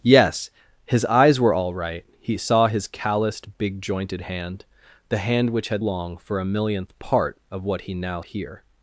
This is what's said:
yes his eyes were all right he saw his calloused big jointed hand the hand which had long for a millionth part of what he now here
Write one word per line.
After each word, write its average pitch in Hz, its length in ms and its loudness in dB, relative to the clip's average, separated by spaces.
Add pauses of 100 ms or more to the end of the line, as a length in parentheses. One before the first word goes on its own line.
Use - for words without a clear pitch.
yes 123 460 6 (380)
his 117 180 2
eyes 127 340 6
were 117 140 4
all 90 220 -2
right 85 300 -6 (140)
he 113 160 -4
saw 113 300 4
his 107 220 -2
calloused 107 720 -4
big 98 220 -4
jointed 95 400 -6
hand 90 440 -8 (460)
the 120 80 0
hand 120 320 0
which 113 180 -2
had 107 160 -2
long 90 400 -4
for 98 220 -6
a 92 40 -4
millionth 101 540 -4
part 90 400 0 (140)
of 98 100 -10
what 95 200 -4
he 98 120 -10
now 90 280 -6
here 85 420 -10 (200)